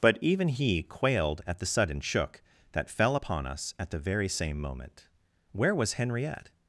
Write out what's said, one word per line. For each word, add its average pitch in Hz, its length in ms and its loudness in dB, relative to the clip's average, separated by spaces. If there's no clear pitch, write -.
But 113 180 6
even 185 280 2
he 127 360 2
quailed 92 640 0
at 87 120 -4
the 92 60 -4
sudden 82 360 0
shook - 400 -2
that 73 160 -2
fell 123 260 2
upon 85 320 -2
us - 320 -8
at 90 140 -6
the 82 80 -4
very 95 300 0
same 76 300 -2
moment. 65 480 -10
Where 151 240 0
was 120 180 0
Henriette? 123 560 -4